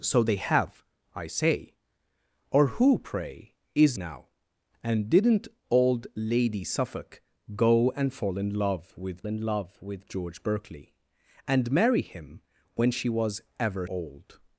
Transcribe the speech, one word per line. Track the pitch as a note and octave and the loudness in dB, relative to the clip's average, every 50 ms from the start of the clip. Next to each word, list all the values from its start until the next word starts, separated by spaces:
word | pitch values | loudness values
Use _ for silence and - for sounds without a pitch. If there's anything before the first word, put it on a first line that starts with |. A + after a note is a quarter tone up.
"So | - - - B2+ A2+ | -4 2 2 2 2
they | A2+ G#2+ | 2 -2
have, | F#2 - - D#3+ C3+ F#2 - _ _ _ _ _ _ _ _ _ | -2 -2 0 0 0 0 0 _ _ _ _ _ _ _ _ _
I | F2+ F2 | -10 -10
say; | E2 - - D#3 E3 C3 - A2 - _ _ _ _ _ _ _ _ _ _ _ _ _ _ _ _ | -8 -6 -2 0 0 0 -2 -6 -16 _ _ _ _ _ _ _ _ _ _ _ _ _ _ _ _
or | - C#3+ D3 | 4 4 4
who, | B2+ G#2+ - A#3+ C#4 B3+ | 4 2 4 4 4 4
pray, | - - - - F#2+ E2 C#2+ C#2 C#2+ - _ _ _ _ _ _ | 2 0 -6 -6 -6 -6 -6 -10 -14 -18 _ _ _ _ _ _
is | D3 D3+ C#3+ A#2+ | 4 4 4 4
now? | G2 F2+ E2 D2+ B1+ - _ _ _ _ _ _ _ _ _ _ _ - | -2 -8 -8 -8 -12 -16 _ _ _ _ _ _ _ _ _ _ _ -2
And | A#2 A2+ A2 G#2 G#2+ | 0 0 0 2 4
didn't | C#3+ F#3+ G3+ A#3+ A3+ G3+ - - _ _ _ _ | 4 4 6 6 2 2 0 -6 _ _ _ _
old | A#2+ B2+ B2+ B2+ B2+ A#2+ A2+ - _ | 4 4 4 4 2 0 -4 -10 _
Lady | A2 A2 A2 A#2 B2 B2 A#2 G#2 G2+ F2 | -6 -4 0 0 0 0 0 -2 -4 -6
Suffolk | - - - C3 - - E2+ E2 _ - - _ _ _ _ _ - G#2 | -6 -4 -4 -4 -4 -6 -10 -10 _ -20 -20 _ _ _ _ _ -12 0
go | G2+ A2+ A#2 A#2 A#2 A#2+ B2+ | 2 4 6 6 6 4 2
and | - C#3+ C#3 C3+ - | 0 0 -2 -2 -2
fall | - A2 G2 F2+ | -2 -4 -2 -2
in | G2 G2+ G2+ G2+ | -2 -2 -2 -2
love | G#2 G#2 G2+ G2 F2 E2+ _ _ | 0 0 0 0 -2 -6 _ _
with | - F#2 F#2+ F2+ F2 - | -8 -8 -8 -8 -6 -6
in | G#2+ G#2+ G#2+ | -6 -6 -4
love | A2 A2 G#2+ G#2 G2 F2+ _ _ | -4 -2 -2 -4 -4 -8 _ _
with | - G2+ G2+ F#2+ _ | -10 -10 -10 -10 _
George | _ - F#2+ F2+ F2 E2+ - _ | _ -6 -6 -6 -6 -8 -6 _
Berkeley, | G#2+ G#2 G2+ - - F2 D2 C#2+ _ _ _ _ _ _ _ _ _ _ - _ | -4 -4 -4 -4 -10 -16 -16 -16 _ _ _ _ _ _ _ _ _ _ -14 _
and | - C3+ C3 A#2+ A#2+ | 0 0 0 2 2
marry | C3 E3 G#3 B3 B3+ D#3 | 2 2 2 2 2 0
him | G#2 - - F2 D#2 C#2 D2+ - _ _ _ _ _ _ _ | -2 -4 -12 -16 -14 -14 -18 -20 _ _ _ _ _ _ _
when | - A#2 B2 | 0 0 0
she | A#2+ - - B2 | 0 0 -4 -2
was | A2+ A2+ A2+ A2 G2+ - _ _ _ | 0 0 -2 -2 -4 -6 _ _ _
ever | - A#2 G#2+ F#2 F#2+ F2+ | -4 -4 -2 -2 -4 -6
old? | G2 F#2+ F#2 E2+ D2 C#2 C#2+ - _ - _ _ _ _ | -4 -4 -6 -6 -8 -12 -18 -20 _ -20 _ _ _ _